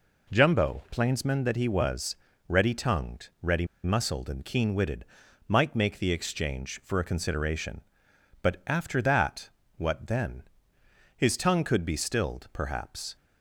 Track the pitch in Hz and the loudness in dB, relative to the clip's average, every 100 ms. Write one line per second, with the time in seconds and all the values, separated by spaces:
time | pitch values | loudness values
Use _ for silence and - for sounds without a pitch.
0 | _ _ _ 98 151 143 73 60 - - | _ _ _ 4 6 6 2 -2 -8 -2
1 | 120 131 139 135 123 113 123 95 69 64 | 0 0 -2 -2 -2 0 0 2 0 -2
2 | - - _ _ - 87 110 120 131 87 | -8 -10 _ _ 2 4 4 2 0 0
3 | 60 62 - _ 85 85 87 _ 90 107 | -2 -10 -18 _ 0 2 0 _ 0 0
4 | - 71 64 69 - 127 110 98 95 62 | 0 -4 -6 -8 -2 0 2 2 -2 -4
5 | - - - _ - 110 151 117 107 - | -12 -20 -20 _ 2 2 2 2 0 2
6 | 92 85 - - 76 65 65 - - 92 | 0 0 -2 -4 -4 -4 -8 -12 -4 -2
7 | 87 85 - 76 76 78 - - _ _ | 0 -2 -2 -2 -2 -2 -6 -12 _ _
8 | _ _ _ - 90 87 - 160 - 131 | _ _ _ -2 -2 0 -4 -4 -2 -2
9 | 117 139 73 - - _ _ - 82 78 | 2 2 2 -2 -18 _ _ -4 -2 -2
10 | - 117 92 62 - _ _ _ _ _ | -2 -2 -2 -8 -16 _ _ _ _ _
11 | _ _ 127 - 180 175 151 110 85 76 | _ _ 2 2 2 2 2 0 2 -4
12 | - 117 78 62 - - 69 64 - - | -2 0 -2 -4 -12 -6 -4 -4 -8 -12
13 | - - _ _ | -12 -14 _ _